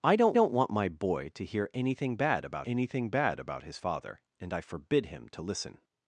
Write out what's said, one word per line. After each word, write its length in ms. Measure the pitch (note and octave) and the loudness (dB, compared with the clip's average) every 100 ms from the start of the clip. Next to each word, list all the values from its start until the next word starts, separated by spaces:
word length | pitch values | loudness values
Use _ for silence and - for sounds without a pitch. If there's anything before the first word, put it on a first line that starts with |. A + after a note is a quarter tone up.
"I 120 | D3 | 4
don't 220 | A3 A3+ | 6 6
don't 220 | A#3 E3 | 6 4
want 180 | A#2 C3 | 4 4
my 180 | G#2 F#2+ | 2 0
boy 400 | D#2 G2 D2+ C#2+ | 0 0 0 -2
to 100 | - | -8
hear 260 | F#2+ G#2 G2+ | -4 -2 -2
anything 420 | B2+ B2+ C3 C3+ A2+ | 0 -2 0 -2 0
bad 280 | D3+ G#2+ | 0 0
about 240 | - - B2+ | -2 -8 -4
anything 440 | A#2+ B2+ C3+ A#2 | -2 -2 -2 -2
bad 300 | C3 C3+ C2+ | 0 0 -2
about 260 | C2 - | -6 -8
his 140 | - | -10
father, 460 | - F#2 D#2+ - - _ _ | -6 -4 -4 -8 -16 _ _
and 140 | F2+ | -6
I 80 | F2 | -6
forbid 460 | - D#2 D2 D3 F2+ | -6 -12 0 0 0
him 200 | B1 A1+ | -14 -14
to 120 | - | -10
listen." 380 | E2+ G2 - - _ _ | -6 -6 -8 -14 _ _